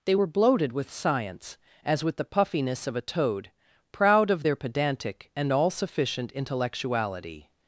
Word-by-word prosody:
They 190 - +4
were 200 0 +4
bloated 205 - +4
with 140 +2 -5
science 110 - -3 0.3
as 155 +1 0
with 165 - -1
the - - -4
puffiness 165 -11 0
of - - -5
a - - 0
toad, 130 - -2 0.4
proud 205 +1 +6
of 175 -6 +1
their 155 -3 +2
pedantic 140 -1 -3
and 145 -1 -1
all 150 +7 +4
sufficient 140 - -3
intellectuality. 120 - -4
145 Hz, 155 wpm, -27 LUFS, 125-175 Hz, 0.4 s, proud